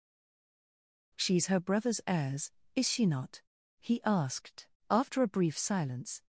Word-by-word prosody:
"She's 180 -2 +3
her 190 -1 +3
brother's 210 +5 0
heirs, 145 -5 -1 0.2
is 255 -2 +3
she 230 - +3
not?" 140 -6 -2 0.4
he 235 0 -1
asked, 175 - -2 0.2
after 260 +4 +3
a - - +4
brief 175 -6 0
silence. 145 - -2
190 Hz, 120 wpm, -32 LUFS, 150-215 Hz, 0.4 s, a